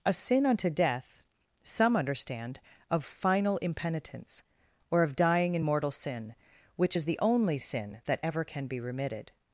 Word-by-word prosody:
A 195 - +4
sin 250 +9 +5
unto 220 -9 +3
death.. 150 -6 -1 0.4
.Some 225 +1 +5
understand 130 - -3 0.3
of 165 -4 0
final 195 +1 +1
impenitence, 165 -2 -5 0.5
or 170 0 +5
of 145 -5 -2
dying 175 +2 +3
in 170 -1 0
mortal 150 -1 0
sin; 115 -5 -5 0.4
which 180 +1 +2
is 175 -4 +1
the 165 0 -2
only 215 -8 +3
sin 110 -4 -4
that - - -1
ever 165 +1 -2
can 145 -3 -8
be 125 -1 -6
remitted. 125 -2 -6
160 Hz, 155 wpm, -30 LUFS, 135-180 Hz, 0.5 s, sin